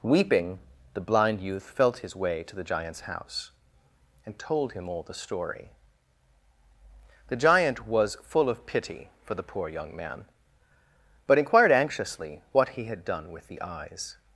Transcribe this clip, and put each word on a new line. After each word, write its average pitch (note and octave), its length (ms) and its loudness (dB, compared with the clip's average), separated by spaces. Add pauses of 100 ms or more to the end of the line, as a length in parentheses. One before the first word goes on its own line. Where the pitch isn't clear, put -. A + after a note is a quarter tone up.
Weeping, A2 540 2 (380)
the F#2 120 -6
blind G#2+ 340 4
youth F#2+ 300 -6
felt B2 280 2
his - 160 -12
way F2+ 280 -2
to - 120 -16
the F#2 80 -6
giant's E2 380 -4
house, - 500 -10 (760)
and G#2 140 -14
told D3 340 -2
him F2+ 160 -10
all E2+ 140 -6
the F#2 100 -16
story. - 560 -8 (1600)
The C3 80 -4
giant C#3+ 520 4
was A2 360 2
full D3+ 260 2
of A2+ 160 -4
pity - 460 -6 (120)
for G#2+ 120 -6
the F2 80 -6
poor F2 260 -8
young D#2 260 -10
man, D#2+ 300 -10 (1000)
but C#3 100 8
inquired G3 340 6
anxiously A2 680 0 (100)
what C3 180 4
he A#2+ 160 -8
had G#2 200 -10
done E2+ 260 -6
with E2 160 -16
the - 140 -12
eyes. - 560 -12 (180)